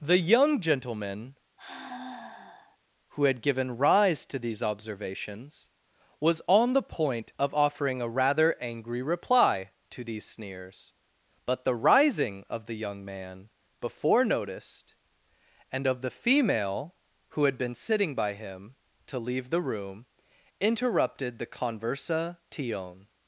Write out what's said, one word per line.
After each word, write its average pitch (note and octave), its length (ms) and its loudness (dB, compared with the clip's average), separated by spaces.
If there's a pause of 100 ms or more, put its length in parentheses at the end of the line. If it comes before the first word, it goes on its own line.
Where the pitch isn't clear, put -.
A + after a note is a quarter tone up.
The D#3+ 140 4
young A#3 440 4
gentleman, A#2+ 760 -2 (1700)
who D3 120 0
had C3 200 2
given B2+ 340 0
rise E3+ 500 4
to C3 140 -6
these A#2 200 -2
observations, G#2 1080 -6 (500)
was D#3+ 300 2
on A#3 240 6
the - 100 4
point B2+ 560 -2
of C#3+ 160 0
offering C#3 460 2
a A#2+ 80 -2
rather C#3 520 2
angry A#2 420 -4
reply D3+ 680 2 (200)
to B2+ 120 -10
these A2 220 -4
sneers, F#2+ 680 -8 (500)
but B2+ 180 0
the B2 140 2
rising D3+ 720 4
of A2+ 160 -6
the A2+ 100 -6
young G2+ 300 -6
man F#2+ 460 -10 (280)
before F#3 460 2
noticed, G#2+ 720 -4 (760)
and C3+ 160 -2
of B2+ 140 0
the B2+ 100 -2
female C#3+ 840 0 (320)
who D3 160 0
had C3+ 120 2
been A#2+ 180 -2
sitting G3 420 0
by G#2 160 0
him, G2+ 420 -12 (320)
to B2+ 140 -4
leave B2 300 -4
the E3+ 100 0
room, G#2 460 -6 (540)
interrupted E3 760 0
the A#2 80 -4
conversa C#3 920 -4 (140)
tion. G2 560 -6 (180)